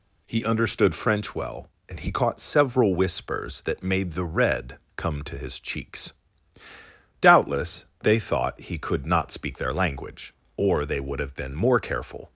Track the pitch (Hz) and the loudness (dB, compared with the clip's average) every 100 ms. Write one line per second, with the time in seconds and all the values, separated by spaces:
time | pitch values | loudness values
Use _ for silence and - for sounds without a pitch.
0 | _ _ _ 117 110 113 113 - 101 80 | _ _ _ -2 0 2 2 4 2 4
1 | 117 104 107 - 60 58 - _ - 82 | 0 0 -2 -6 -6 -8 -14 _ -14 -6
2 | - - 120 - - 151 139 123 107 87 | -4 0 0 0 2 4 4 4 4 4
3 | 92 - - 50 53 - - - 92 95 | 2 0 -2 -6 -6 -6 -4 -4 -2 -2
4 | 92 78 85 90 117 62 62 - _ - | -2 -4 -4 0 0 0 -6 -16 _ -4
5 | 82 73 73 69 67 - - - 58 - | -2 -2 -6 -8 -8 -8 -8 -8 -6 -6
6 | - _ _ _ _ - - - - - | -6 _ _ _ _ -20 -20 -20 -20 -20
7 | _ _ 175 170 - 71 87 - - _ | _ _ 8 8 6 -2 -2 -4 -8 _
8 | 107 113 - 67 64 - - 80 - 80 | 2 2 2 -2 -2 -6 -8 -8 -2 -4
9 | 69 87 71 - 69 65 65 76 87 65 | 0 0 0 -4 -6 -4 -4 0 -2 -2
10 | - - - _ _ - 98 82 73 71 | -10 -12 -14 _ _ 0 2 2 0 -4
11 | 67 69 71 - 67 71 117 123 - 64 | -4 -4 -6 -6 -8 0 2 2 0 -6
12 | - - 60 | -6 -14 -14